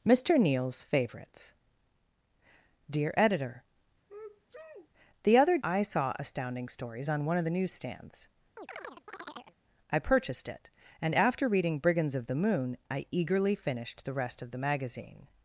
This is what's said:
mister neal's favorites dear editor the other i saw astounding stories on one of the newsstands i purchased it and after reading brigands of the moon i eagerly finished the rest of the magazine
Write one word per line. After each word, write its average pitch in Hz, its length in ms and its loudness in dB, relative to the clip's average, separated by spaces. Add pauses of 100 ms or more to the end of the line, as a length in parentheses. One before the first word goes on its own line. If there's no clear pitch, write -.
mister 254 360 6
neal's 131 420 2
favorites - 720 -4 (1400)
dear 147 260 0
editor 143 500 0 (1600)
the 214 120 8
other 302 280 6
i 185 180 0
saw 143 380 -2
astounding 123 480 -6
stories 123 400 -6
on 147 160 0
one 170 140 0
of 165 80 0
the 165 40 -2
newsstands - 760 -4 (1600)
i 156 100 0
purchased - 500 0
it - 200 -14 (320)
and 160 140 0
after 247 320 4
reading 170 320 2
brigands 160 340 2
of 127 140 -4
the 127 80 -2
moon 143 400 0 (140)
i 139 200 -4
eagerly 190 460 2
finished 120 480 -6
the 143 80 -6
rest 127 300 -4
of 120 100 -12
the 127 60 -8
magazine 131 720 -6 (180)